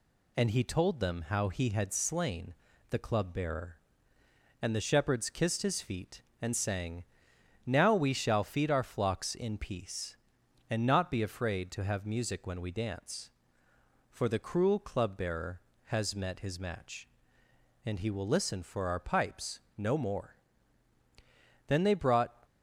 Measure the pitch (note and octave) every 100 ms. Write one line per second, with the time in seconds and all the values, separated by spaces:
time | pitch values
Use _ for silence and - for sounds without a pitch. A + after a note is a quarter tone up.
0 | _ _ _ - A#2+ A#2+ A#2 D#3 F3+ D#3
1 | F#2 F2 E2 G#2 G2+ F2 B2+ G#2+ G2 -
2 | - E3 E3 E2+ F2+ - _ _ _ A#2
3 | - A2+ F#2+ F2 E2+ D#2+ F2+ - _ _
4 | _ _ _ _ _ _ A#2 A2 - D3
5 | C#3+ B2 - - E3+ - G3+ - - F#2
6 | - - _ _ A#2 A#2 - F#2+ E2+ E2+
7 | - _ _ _ _ _ - C3+ G3 G#3+
8 | C#3+ B2+ - G#2+ G2 C#3+ D3+ C#3 A#2+ -
9 | G2 F2+ - - A#2 G#2+ - F#2 F2+ -
10 | - - _ _ _ _ _ A2+ A#2+ D3+
11 | E3 A#2+ G#2+ - A#2 F#2+ F#2 - G2 G2+
12 | G#2 A2+ A2+ F#2+ - F2+ F2+ F2+ A2+ E2+
13 | - - - _ _ _ _ _ _ _
14 | _ - A#2+ A2 - F3 F#3+ G3+ - -
15 | A2+ F#2+ F2 E2 E2+ F2+ _ _ - A2+
16 | G#2 G#2 F#2+ F2+ G2+ F2 F#2 E2+ - -
17 | - _ _ _ _ _ _ _ - G#2
18 | G#2+ G2 G2 E3+ - G2 F2+ G2+ F#2 F2
19 | - F#3+ A#2 - - - _ - A2+ D3+
20 | A2 G2+ - _ _ _ _ _ _ _
21 | _ - _ _ _ _ - D3 G3 G3
22 | C3 A#2+ A#2+ - - _